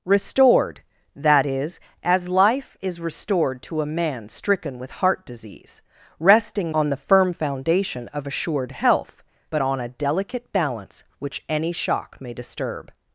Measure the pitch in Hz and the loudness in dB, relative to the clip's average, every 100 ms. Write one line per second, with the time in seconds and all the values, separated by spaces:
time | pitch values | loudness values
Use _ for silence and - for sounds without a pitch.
0 | 180 196 - - 262 175 95 78 _ _ | 2 0 2 4 6 6 2 -6 _ _
1 | _ - 151 147 139 135 151 - - _ | _ -2 4 4 4 -2 -4 -6 -14 _
2 | 175 185 180 185 202 269 - _ 190 170 | 0 0 2 4 4 2 -8 _ -6 -4
3 | 165 - - 190 143 131 - 156 147 156 | -4 -4 0 2 2 -2 -4 -4 -2 -2
4 | 170 123 107 - - 196 151 123 127 - | -2 -4 -6 -6 0 0 -2 -8 -10 0
5 | 185 - - 120 110 82 - - _ _ | 0 0 -6 -8 -8 -12 -12 -12 _ _
6 | - _ 170 220 - - 170 156 151 139 | -20 _ 4 4 4 -4 -2 0 0 -2
7 | - 190 185 170 147 135 135 180 196 - | 4 4 4 0 -4 -2 0 0 0 -6
8 | 104 147 139 - - 147 127 123 247 180 | -6 -8 -6 -6 -2 -2 -4 -2 2 2
9 | - _ _ _ _ 156 135 135 123 - | -2 _ _ _ _ -2 -2 -2 -6 -4
10 | 139 165 196 240 _ 185 151 117 98 - | -2 -2 -4 -8 _ -2 -2 -4 -8 -12
11 | - _ 139 - - 156 165 170 - 131 | -14 _ -8 -8 -4 -2 -2 -4 -2 -2
12 | - - 127 120 120 - 127 87 82 _ | -4 -14 -12 -8 -8 -4 -4 -6 -12 _
13 | _ | _